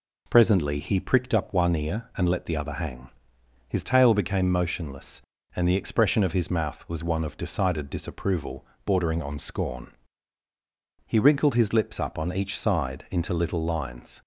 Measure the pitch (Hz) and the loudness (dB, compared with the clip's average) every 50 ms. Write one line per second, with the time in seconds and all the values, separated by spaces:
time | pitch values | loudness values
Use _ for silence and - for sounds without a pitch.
0 | _ _ _ _ _ _ - 120 113 98 104 90 73 71 73 71 - - 101 92 | _ _ _ _ _ _ 6 6 8 8 6 4 4 0 -2 -2 -2 0 0 0
1 | - - - 123 - - - 101 - - - 92 87 87 85 78 76 78 90 117 | 2 2 2 2 2 2 0 0 0 0 0 2 2 2 2 2 0 -2 -4 -4
2 | 120 - - - 92 87 90 - - - 80 76 73 71 69 71 82 73 64 62 | -6 -8 -4 0 0 2 0 0 -2 -4 -4 -4 -4 -6 -6 -6 -6 -6 -6 -10
3 | 64 - - - _ _ _ _ _ _ _ _ _ _ - 95 - - - 127 | -16 -18 -20 -20 _ _ _ _ _ _ _ _ _ _ -4 -4 -2 0 2 4
4 | 131 120 107 104 92 - 107 95 92 92 90 90 90 85 - - 82 71 69 67 | 4 4 4 2 0 0 0 0 2 2 2 2 0 -2 -4 -6 -8 -8 -8 -10
5 | - - - - - _ _ _ _ _ - 90 87 87 90 98 - - - - | -10 -10 -10 -10 -12 _ _ _ _ _ -4 0 2 2 2 2 0 -2 0 0
6 | 113 98 - 113 101 87 - 92 82 - 90 85 80 73 - - - - 85 76 | 0 2 2 0 0 2 0 0 0 0 -2 -2 -2 -4 -6 -10 -10 -8 -8 -6
7 | 80 85 80 80 80 76 - - 90 82 - - 98 92 90 80 71 71 - 80 | -2 -2 -2 -2 -2 -4 -6 -6 -6 -4 -2 0 0 0 0 -2 -6 -6 -6 -6
8 | - 85 - - - 98 95 82 69 67 65 69 _ _ _ _ _ - 98 90 | -6 -8 -10 -4 -2 0 0 0 -2 -6 -10 -10 _ _ _ _ _ 0 0 2
9 | 85 82 80 82 76 71 73 73 - - - - 87 69 62 64 58 - 57 _ | 2 0 -2 -2 -2 -4 -6 -4 -6 -4 -2 -2 -4 -4 -4 -8 -12 -14 -18 _
10 | _ _ _ _ _ _ _ _ _ _ _ _ _ _ _ _ _ _ _ _ | _ _ _ _ _ _ _ _ _ _ _ _ _ _ _ _ _ _ _ _
11 | _ _ - 110 104 143 151 143 - 147 113 117 113 101 - 113 104 - - - | _ _ 0 4 6 4 4 4 0 2 2 2 2 4 2 0 0 0 -4 -4
12 | 78 71 - - 78 87 82 95 98 - - - - 110 95 82 71 64 67 71 | -4 -4 -4 -4 -4 -2 -2 -4 -4 -4 -4 -2 0 2 2 2 0 -2 -6 -10
13 | - - - 90 82 - 90 82 85 80 90 82 80 82 82 80 69 60 62 60 | -10 -4 -2 -2 0 0 0 0 0 0 0 -2 -2 -2 -2 -2 -4 -6 -10 -14
14 | 60 - - - _ | -14 -14 -14 -14 _